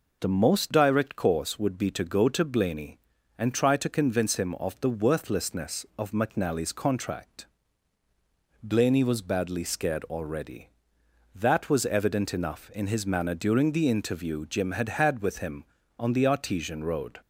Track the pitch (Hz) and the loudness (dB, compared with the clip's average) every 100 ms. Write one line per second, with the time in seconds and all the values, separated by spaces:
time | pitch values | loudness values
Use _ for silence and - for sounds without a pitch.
0 | _ _ 95 95 120 202 - 156 143 139 | _ _ -2 4 4 4 2 4 6 4
1 | 139 - 104 80 67 - 104 92 101 - | 0 0 2 2 -2 -2 -2 0 -2 -2
2 | 85 98 123 131 156 123 92 76 73 - | -2 2 2 2 0 0 0 -2 -10 -16
3 | _ _ _ - 120 - 139 139 165 - | _ _ _ -4 -2 2 2 2 0 2
4 | 143 113 110 - 90 85 92 - 131 113 | 2 2 0 0 -2 -2 -6 -2 -2 2
5 | 110 160 - 98 - 92 76 - - - | 2 2 0 -2 -2 -8 -8 -10 -10 -8
6 | 107 107 110 - 90 82 82 - 143 127 | -4 -2 0 0 -2 -2 -4 -2 -2 -2
7 | - 87 - - - _ _ _ _ _ | -4 -10 -12 -20 -20 _ _ _ _ _
8 | _ _ _ _ _ _ 110 110 123 135 | _ _ _ _ _ _ 0 4 4 4
9 | 123 117 90 92 87 87 87 - 90 78 | 2 0 -2 -2 -2 -4 -6 -4 -2 -2
10 | - 80 78 76 69 60 - _ _ _ | -4 -8 -6 -8 -10 -16 -20 _ _ _
11 | _ _ _ 95 117 160 - 139 - 104 | _ _ _ 0 2 2 2 2 2 2
12 | 101 104 98 92 85 - - - 98 113 | 2 2 0 -2 -4 -6 -12 -6 -4 -2
13 | 101 90 87 85 104 117 151 156 151 110 | 0 0 0 -2 2 2 2 2 0 0
14 | - 87 82 78 76 104 92 90 113 - | -2 -6 -4 -6 -4 -4 -2 -2 -4 2
15 | 156 127 98 - 85 73 - _ _ - | 0 2 -4 -4 -8 -10 -16 _ _ -6
16 | 120 123 131 139 - 92 76 78 78 78 | 0 2 2 0 -2 -4 -4 -6 -4 -4
17 | 62 - | -6 -12